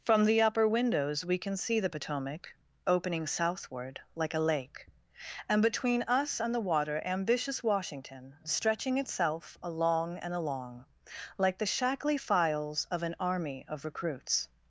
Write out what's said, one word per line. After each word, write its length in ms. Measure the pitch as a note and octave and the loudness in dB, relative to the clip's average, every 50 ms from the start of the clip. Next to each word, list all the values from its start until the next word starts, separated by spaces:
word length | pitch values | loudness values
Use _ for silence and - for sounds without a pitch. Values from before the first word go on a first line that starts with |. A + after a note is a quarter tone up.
| _ | _
From 220 | - A3 G#3+ G#3+ | 4 4 6 6
the 160 | G#3+ A3 A3 | 6 6 6
upper 260 | A3 A3 A3 A3+ A3 | 4 4 4 4 2
windows 560 | G#3+ G#3+ A#3 B3 B3 G3+ D3+ C#3 C#3+ D3 - - | 4 4 2 2 2 2 2 0 0 -2 -4 0
we 140 | F3 F3+ | 0 0
can 180 | F#3 - G3 G3 | 0 0 -4 -4
see 240 | F#3 - - A#3 A3 | -4 -2 0 0 2
the 120 | F#3+ F3+ | 2 0
Potomac 640 | - D3+ - - D3 C#3 C3+ C3+ D3 - - - - _ _ _ _ _ _ | -2 -4 -4 -4 -4 -2 -2 -4 -6 -8 -12 -18 -20 _ _ _ _ _ _
opening 400 | - F3+ F3+ F3+ F3+ F3 E3 D#3+ | 2 2 4 2 0 -2 -2 -2
southward 720 | D3 - - E3+ E3+ F#3 - - - C3 B2 B2 C3 C3+ - - _ - | -4 -2 0 0 0 0 -2 -8 -10 -8 -8 -8 -8 -10 -14 -18 _ -2
like 180 | D#3+ D#3+ D3+ - | -2 -2 0 2
a 60 | D#3+ | 2
lake, 480 | D#3+ D#3+ D#3 C#3+ - - - - - - _ _ _ _ _ - - - - - - | 2 2 2 0 -2 -8 -16 -20 -20 -20 _ _ _ _ _ -16 -14 -12 -12 -12 -2
and 140 | - G#3+ G#3+ | 2 4 4
between 400 | G#3 A3+ A3 - - B3 A#3+ A#3+ - | 4 4 2 2 0 2 2 2 2
us 340 | - B3 C4 D4 D4 - - | 2 2 2 2 0 -2 -2
and 140 | G#3+ A#3 A#3 | -2 0 0
the 100 | A#3+ G#3 | 0 0
water 340 | F#3+ E3 D3+ D3 D3+ D3+ D3+ - | 2 2 2 2 2 -2 -2 -2
ambitious 560 | F#3 F#3 F#3+ F#3+ G3 A#3+ A#3+ - C#4 C4 - | -2 -2 0 2 2 2 2 2 -4 -4 -2
Washington 720 | - A3+ G3+ G3 F3+ - - - - - C3+ C3 B2+ C3+ C#3+ - - | 0 2 2 2 0 -4 -8 -10 -10 -12 -14 -14 -14 -16 -18 -14 -6
stretching 540 | - - - - A3 A3 G#3+ - C4 B3+ | -4 -4 0 2 0 0 0 -2 -2 0
itself 600 | C4+ C4+ - - - F3 D#3 D#3 E3 - - - - | -2 -2 -4 -2 0 0 0 0 -2 -8 -14 -16 -10
along 560 | - F3 E3 E3 E3 E3 E3 E3 E3 E3+ E3+ | -8 -6 -2 2 2 2 4 2 0 -2 -6
and 160 | - - F3 F3 | -6 -6 -4 -4
along, 520 | F3 E3 D3 C#3 C3 B2+ B2 B2 B2 B2+ _ _ _ _ - - - - - - | -2 -2 -2 -4 -4 -6 -10 -12 -14 -18 _ _ _ _ -16 -14 -14 -14 -14 -2
like 220 | - F#3+ F#3+ F#3 - | 0 0 0 2 0
the 100 | G#3+ - | -4 -2
shackly 500 | - - B3+ B3+ C#4 - - D4 D4+ C#4 | -2 0 0 0 -2 0 0 0 0 0
files 680 | - - G#3 F3+ E3 D#3+ D3+ D3+ D3+ D3+ D3+ - - _ | 0 2 4 4 4 4 2 0 -2 -4 -4 -6 -4 _
of 140 | F3 E3+ E3+ | -4 -2 -2
an 120 | E3 E3+ - | -4 -2 -2
army 440 | F#3 F3+ F#3 F#3 E3+ D3 C3+ C3 - | -2 -2 0 0 -2 -4 -6 -8 -8
of 180 | - D#3 C#3 - | -8 -8 -6 -6
recruits. 640 | D#3 D3 - F3 E3+ C#3 - - - - - - - _ _ _ _ | -8 -6 -4 -4 -4 -4 -4 -4 -2 -2 -2 -2 -6 _ _ _ _